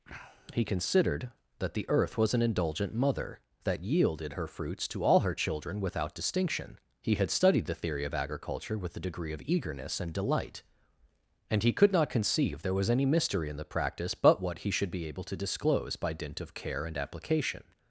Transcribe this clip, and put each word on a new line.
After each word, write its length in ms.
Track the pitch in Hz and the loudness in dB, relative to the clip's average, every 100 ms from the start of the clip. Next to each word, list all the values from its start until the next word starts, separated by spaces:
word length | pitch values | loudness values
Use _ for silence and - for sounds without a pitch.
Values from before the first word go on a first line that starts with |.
| - - - - - | -18 -18 -18 -20 -6
He 120 | - | -2
considered, 640 | 113 95 - - 92 76 123 - _ _ | 0 0 2 4 4 0 -6 -12 _ _
that 160 | 95 | -4
the 100 | 107 - | -4 0
earth 300 | 147 90 - | 2 2 2
was 160 | 113 | 2
an 80 | 120 | 4
indulgent 520 | 117 95 82 78 98 | 2 2 0 0 -2
mother, 460 | 117 139 82 53 - _ _ | 0 0 0 -6 -10 _ _
that 200 | - 85 | -4 -2
yielded 500 | 92 170 117 78 76 | 0 2 2 2 -6
her 140 | - 80 | -4 -6
fruits 400 | - 76 90 - | -4 -4 -4 -4
to 160 | 101 | -2
all 160 | 90 175 | 4 4
her 160 | 98 | 4
children 440 | 85 - 78 82 101 | 0 -2 -2 -4 -2
without 360 | 95 85 76 | -2 -2 -4
distinction. 640 | - - - 180 - - - _ _ | -4 -4 0 0 -2 -8 -14 _ _
He 140 | - | 0
had 140 | 98 95 | 2 2
studied 380 | - 185 156 80 | 6 6 6 0
the 80 | |
theory 280 | 80 82 73 | -2 -2 -2
of 100 | 71 | -2
agriculture 640 | 73 71 76 - 69 - 107 | -2 -2 -6 -4 -6 -4 -4
with 200 | 90 87 | -4 -4
a 80 | |
degree 280 | 87 85 78 | -6 -4 -6
of 100 | 87 | -6
eagerness 540 | 101 175 82 69 69 - | -2 -2 0 -6 -6 -4
and 120 | 85 | -4
delight; 520 | 87 104 143 73 - _ _ _ _ _ _ _ _ _ | -2 0 0 -2 -12 _ _ _ _ _ _ _ _ _
and 100 | 107 | 2
he 120 | 113 | 2
could 180 | - 202 | 4 4
not 180 | 185 151 | 6 2
conceive 540 | 117 104 - 120 73 | 2 2 2 0 0
there 100 | 95 | -2
was 160 | 95 98 | 0 2
any 160 | 123 | 2
mystery 420 | 139 160 - 95 76 | 4 2 2 -2 -2
in 100 | 73 | -4
the 80 | |
practice, 500 | 78 - 69 - 87 | -4 -2 -2 -2 -6
but 260 | - 143 165 | 6 6 6
what 180 | 92 85 | 0 -2
he 120 | 101 | -2
should 180 | - 95 | 0 -2
be 160 | 90 | -2
able 180 | 80 73 | -4 -6
to 100 | 92 | -6
disclose 600 | 92 98 - 151 131 62 | -4 -4 0 2 2 0
by 180 | - 85 | -4 -4
dint 280 | 80 78 71 | -2 -6 -6
of 140 | - | -8
care 320 | - 80 69 80 | -6 -4 -4 -2
and 100 | 73 | -4
application. 680 | 71 82 - 160 - - - _ _ | -4 -8 0 0 0 -6 -14 _ _